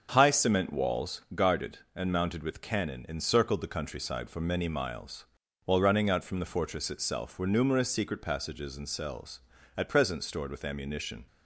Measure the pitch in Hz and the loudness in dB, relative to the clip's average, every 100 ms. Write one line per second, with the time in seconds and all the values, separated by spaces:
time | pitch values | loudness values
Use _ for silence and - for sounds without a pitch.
0 | - 127 143 143 123 98 87 69 65 60 | 4 6 8 6 4 2 2 0 0 0
1 | 78 - _ 87 92 85 55 - _ - | -4 -10 _ 2 4 4 -2 -10 _ -4
2 | 92 90 87 87 78 - - 107 82 64 | 0 2 0 -2 -6 -6 -4 -2 -2 -6
3 | - 80 - 117 110 98 - 87 73 71 | -8 -6 2 2 4 -2 -2 -6 -6 -8
4 | - 62 58 85 82 87 85 76 64 57 | -6 -6 -6 -4 -2 0 -2 -4 -6 -8
5 | 50 - - _ _ _ - 92 98 104 | -12 -16 -18 _ _ _ 2 4 6 6
6 | 104 90 - 92 87 90 80 78 - 71 | 4 2 0 -4 -2 -2 -2 -4 -6 -4
7 | - 60 58 - 92 107 135 131 127 - | -4 -4 -6 -4 2 4 4 2 0 -2
8 | 101 104 90 69 - 67 71 69 71 - | -2 -4 -2 -4 -4 -8 -8 -8 -8 -6
9 | 76 58 50 - _ - - - 95 147 | -6 -8 -12 -16 _ -20 -10 -6 2 4
10 | 107 87 - 85 69 67 73 71 69 73 | 4 0 -4 -6 -6 -6 -6 -6 -4 -6
11 | - 55 - _ | -6 -10 -16 _